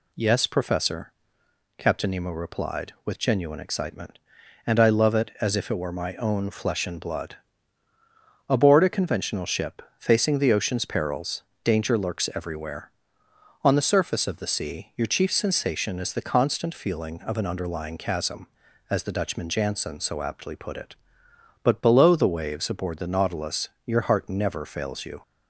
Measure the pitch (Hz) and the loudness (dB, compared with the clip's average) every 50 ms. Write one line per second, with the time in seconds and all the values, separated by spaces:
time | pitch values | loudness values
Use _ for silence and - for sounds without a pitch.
0 | _ _ _ - 113 107 117 127 - - - 143 120 - 101 82 - - 85 82 | _ _ _ 0 4 4 4 4 2 0 0 0 2 2 0 0 0 -2 -4 -4
1 | 80 - _ _ _ _ _ _ _ _ _ _ _ _ _ - - 120 - - | -10 -14 _ _ _ _ _ _ _ _ _ _ _ _ _ 2 2 2 4 4
2 | - 98 95 92 87 90 85 80 85 - - - 85 78 78 78 80 - - _ | 0 -2 -2 -2 -4 -4 -4 -6 -6 -6 -6 -6 -6 -4 -4 -6 -8 -8 -14 _
3 | _ - 98 - - - 110 95 85 80 78 78 78 - - - 78 76 - - | _ -6 -6 -2 0 0 0 0 -2 -4 -6 -8 -8 -8 -6 -6 -6 -6 -8 -10
4 | 87 - _ - _ _ _ - - - - _ _ 117 113 113 113 110 107 107 | -14 -14 _ -20 _ _ _ -20 -20 -20 -20 _ _ 2 4 6 6 6 6 6
5 | 113 110 110 110 110 - - - 113 101 98 104 - - 117 90 90 90 90 90 | 4 4 4 2 0 -2 -4 -2 -2 0 0 -2 -2 -2 -4 -4 -4 -4 -4 -4
6 | 87 90 - - 120 110 107 101 98 95 - - - 98 87 - - 92 87 82 | -6 -6 -6 -4 -2 -2 0 0 -2 -4 -8 -4 -4 -4 -2 -2 -4 -6 -6 -8
7 | - 85 80 76 69 - - - _ _ _ _ _ _ _ _ _ _ _ _ | -6 -6 -6 -6 -6 -8 -14 -20 _ _ _ _ _ _ _ _ _ _ _ _
8 | _ _ _ _ _ _ _ _ _ - 143 127 143 143 143 156 180 190 - - | _ _ _ _ _ _ _ _ _ -2 2 6 8 8 8 8 6 4 2 0
9 | 185 165 123 98 - - - 95 87 - - - 82 76 _ - - _ _ _ | 0 0 0 -2 -2 -4 -4 -4 -4 -4 -2 -4 -4 -4 _ -14 -20 _ _ _
10 | - - 117 113 - - 147 135 143 131 107 104 - - 131 117 - - - 90 | 4 4 4 4 4 0 0 2 4 4 4 4 2 0 -2 -4 -4 -2 -2 -2
11 | 76 73 71 73 82 - - - _ _ _ _ _ 117 110 110 107 - 123 107 | -2 -2 -4 -6 -6 -10 -12 -12 _ _ _ _ _ 2 2 2 2 2 0 0
12 | 95 90 85 - - - - 90 - 85 80 78 78 76 73 80 - _ _ _ | 0 -2 -2 -4 -6 -4 -4 -8 -6 -6 -8 -6 -6 -8 -8 -10 -12 _ _ _
13 | _ _ _ _ _ _ _ _ _ - _ _ - 143 139 143 - - - 196 | _ _ _ _ _ _ _ _ _ -20 _ _ 4 4 4 6 2 4 2 2
14 | 180 - - - - 101 85 - 90 - - - 80 73 82 80 107 _ _ - | 2 0 -4 -4 -4 -4 -6 -6 -6 -6 -6 -4 -4 -6 -6 -8 -12 _ _ -4
15 | 117 - - - 185 185 - - - 196 175 - - 92 80 - - - 92 90 | -2 0 2 0 0 0 0 -2 0 0 -2 -2 -2 -4 -4 -2 -4 -4 -4 -4
16 | 92 - - 120 - - - 123 131 151 - - - 170 - - - 101 87 78 | -6 -4 -6 -6 -4 2 2 2 2 2 -2 -4 -6 -8 -8 -6 -6 -4 -4 -4
17 | 82 80 80 85 - - 104 110 101 90 87 87 90 87 85 80 78 78 82 80 | -6 -8 -8 -8 -6 -4 -4 -2 -2 -2 -4 -4 -4 -4 -4 -6 -6 -8 -10 -8
18 | - - 95 87 - - - - 92 _ _ _ _ _ _ _ _ _ 101 92 | -6 -4 -4 -2 -2 -4 -6 -8 -16 _ _ _ _ _ _ _ _ _ -4 -2
19 | - - 90 95 85 - - - 87 82 - 110 104 104 101 - - 87 73 76 | -2 -4 -4 -4 -4 -4 -4 -6 -6 -2 0 0 0 0 -2 -4 -6 -8 -8 -8
20 | - - 85 73 73 73 71 - - 85 76 - - 90 82 - - _ - _ | -8 -6 -6 -4 -4 -6 -8 -8 -12 -12 -12 -10 -10 -10 -10 -10 -12 _ -18 _
21 | _ _ _ _ _ _ _ _ _ _ _ _ _ 127 110 - - 117 117 131 | _ _ _ _ _ _ _ _ _ _ _ _ _ 2 2 4 4 6 8 8
22 | 147 175 175 156 131 98 85 82 78 76 76 78 - - 104 - 98 87 82 80 | 8 8 6 4 2 2 2 0 -2 -4 -4 -4 -4 -6 -4 -4 -4 -6 -4 -6
23 | 87 87 92 95 98 90 87 78 78 76 - - - - _ _ _ - 113 117 | -4 -2 0 0 0 0 0 -4 -6 -6 -6 -8 -8 -10 _ _ _ -2 -2 0
24 | - - 113 98 - - 95 98 104 98 - 80 76 - - 87 69 67 64 - | 2 2 2 2 2 -4 -2 -2 -2 -2 -2 -4 -10 -8 -6 -6 -6 -6 -6 -8
25 | - - 76 - - _ _ _ _ | -10 -10 -12 -12 -16 _ _ _ _